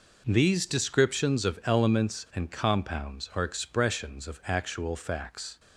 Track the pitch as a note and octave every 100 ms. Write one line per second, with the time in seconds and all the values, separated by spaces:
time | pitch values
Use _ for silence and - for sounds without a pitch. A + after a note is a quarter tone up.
0 | _ _ A#2+ G#2 E3 F#3 - C#3 - -
1 | C3+ - C#3+ C3+ G2 E2+ - A#2 A2+ A2+
2 | A2 - - - E2 - A2+ G#2 F2+ D#2+
3 | C#2+ C2+ - F#2+ F2 - - A#2+ A#2+ -
4 | D2 C#2 C#2+ D2+ - F2+ - - E2 E2
5 | - D#2+ C#2 - - - _